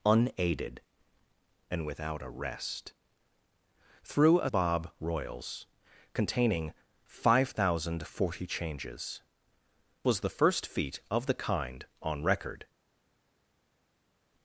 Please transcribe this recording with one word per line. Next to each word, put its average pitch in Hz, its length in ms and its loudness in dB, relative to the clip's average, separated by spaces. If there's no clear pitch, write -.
unaided, 90 760 2
and 82 160 -4
without 78 360 -6
a 64 80 -10
rest, - 640 -8
through 160 380 4
a - 80 -2
Bob 85 440 2
Royals, 69 680 -4
containing 98 600 0
five 123 440 2
thousand 85 580 0
forty 90 380 -2
changes. 73 760 -8
Was 120 160 2
the 95 80 -2
first - 360 2
feat - 440 -4
of 120 160 0
the 135 80 0
kind 69 520 -2
on 76 220 -2
record. - 420 0